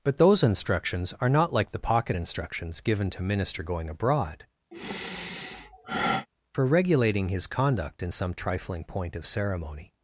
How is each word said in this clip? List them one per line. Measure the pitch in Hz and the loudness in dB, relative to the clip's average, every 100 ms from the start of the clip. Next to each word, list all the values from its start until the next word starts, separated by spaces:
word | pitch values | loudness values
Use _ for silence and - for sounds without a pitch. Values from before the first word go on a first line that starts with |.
But | - 135 | -2 6
those | 170 202 | 6 8
instructions | 123 98 - 87 - 92 90 - | 6 4 2 0 0 -2 -4 0
are | 127 | 2
not | 147 165 | 4 4
like | 113 101 | 2 0
the | - | -2
pocket | - 117 - 92 | 2 2 2 -4
instructions | 85 - 87 - 85 85 | -2 -6 -8 -8 -8 -4
given | - 101 98 | -2 0 0
to | - | -2
minister | 92 101 92 - | -2 0 0 -4
going | 82 85 82 | -4 -6 -6
abroad, | 78 117 147 85 - - _ _ 349 403 - - 185 - - - - - - - - - - - _ _ | -2 0 0 -2 -8 -20 _ _ -12 -8 -6 -6 -6 -8 -8 -10 -12 -18 -20 -8 -2 0 -2 -4 _ _
for | - 131 | 0 4
regulating | 165 180 147 113 101 92 | 4 4 4 4 2 0
his | 92 - | -2 -2
conduct | - 139 113 73 - | 0 2 2 -2 -6
in | 90 | -4
some | - 92 | -2 -2
trifling | 87 - 92 - 87 | -2 -2 -4 -4 -8
point | 82 98 87 85 | -6 -6 -6 -6
of | - | -4
ceremony. | - 101 92 76 73 87 _ | -2 -2 -4 -6 -10 -14 _